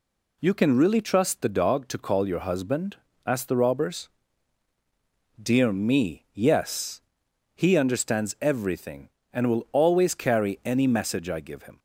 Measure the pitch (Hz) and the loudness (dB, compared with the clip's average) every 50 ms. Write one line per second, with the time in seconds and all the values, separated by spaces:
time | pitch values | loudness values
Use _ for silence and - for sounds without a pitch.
0 | _ _ _ _ _ _ _ _ - 175 202 - 185 156 123 123 151 190 220 226 | _ _ _ _ _ _ _ _ 0 0 2 4 2 4 4 4 4 4 2 0
1 | 208 - - 185 185 - - _ - 117 98 95 87 95 123 143 131 _ - 95 | 0 2 2 2 2 0 -4 _ -4 -2 0 2 2 2 2 0 -2 _ -12 -10
2 | - - 101 98 101 98 87 82 - 92 90 92 92 95 135 156 185 202 - _ | -2 0 0 0 2 0 -2 -4 -2 -4 -4 -4 -4 -6 -6 -6 -6 -8 -10 _
3 | _ _ _ _ _ - 127 127 - - 131 123 120 123 127 131 151 175 175 - | _ _ _ _ _ -4 -4 -4 -2 -2 0 2 2 2 2 0 -4 -6 -6 -12
4 | - _ _ _ _ _ _ _ _ _ _ _ _ _ _ _ _ _ _ _ | -16 _ _ _ _ _ _ _ _ _ _ _ _ _ _ _ _ _ _ _
5 | _ _ _ _ _ _ _ - 104 110 117 127 127 113 98 95 104 113 131 143 | _ _ _ _ _ _ _ -12 -2 2 2 4 4 2 0 0 0 0 2 0
6 | 117 87 76 - _ _ _ 98 107 147 156 104 - - - - - - - - | 0 -2 -6 -10 _ _ _ 0 2 2 2 2 0 -4 -8 -8 -8 -10 -12 -16
7 | _ _ _ _ _ _ _ _ _ _ _ - 165 180 190 156 135 127 123 113 | _ _ _ _ _ _ _ _ _ _ _ -2 2 2 4 4 2 0 0 -2
8 | - - 117 107 107 101 - _ - 147 143 120 104 95 87 - - - 73 71 | -2 -2 -2 -2 -2 -6 -8 _ -2 -2 -2 0 -2 -4 -4 -4 -8 -14 -14 -14
9 | 71 _ _ _ _ _ - 123 123 123 117 117 - _ - 139 156 175 175 180 | -18 _ _ _ _ _ -4 -2 0 0 0 -2 -2 _ 0 2 4 4 4 2
10 | 180 170 - - - 131 117 110 104 101 98 _ _ 120 127 131 135 131 120 107 | 2 0 -2 -2 0 2 2 2 2 0 -4 _ _ -2 0 2 2 2 2 0
11 | 95 - - 95 82 90 85 80 73 71 73 71 - - 53 _ | -2 -4 -6 -6 -6 -6 -8 -8 -8 -12 -16 -16 -16 -20 -20 _